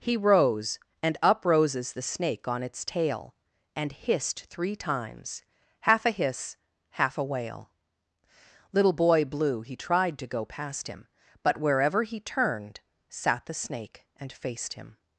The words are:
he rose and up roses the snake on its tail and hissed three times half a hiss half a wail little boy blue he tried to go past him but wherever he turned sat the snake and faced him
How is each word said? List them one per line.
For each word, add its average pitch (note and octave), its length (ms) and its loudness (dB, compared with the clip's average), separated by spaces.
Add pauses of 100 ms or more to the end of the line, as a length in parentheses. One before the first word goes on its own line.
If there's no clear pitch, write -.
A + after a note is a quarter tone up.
he A#3+ 140 0
rose D3+ 600 4 (220)
and D#3+ 200 0
up F#3+ 220 4
roses D#3 480 4
the - 80 -8
snake C3+ 480 -4
on B2 140 -2
its - 240 -10
tail C#3+ 480 -4 (420)
and D3 160 -4
hissed - 540 -2
three F#3+ 280 -6
times A#2+ 680 -8 (400)
half A3 240 4
a A#3 40 6
hiss D3+ 460 -4 (360)
half C3+ 260 0
a D3 60 0
wail A#2 460 -8 (1000)
little F#3+ 220 6
boy D#3+ 320 4
blue C#3+ 340 -2
he A#2+ 160 -10
tried F3 440 -2
to C3 60 -8
go A#2 200 -6
past - 420 -10
him G#2+ 180 -12 (360)
but - 160 2
wherever D3+ 460 2
he A3 140 -8
turned B2 600 -4 (300)
sat - 340 0
the - 80 -12
snake - 540 -10 (100)
and C3+ 160 -12
faced - 400 -8
him A2 240 -16 (220)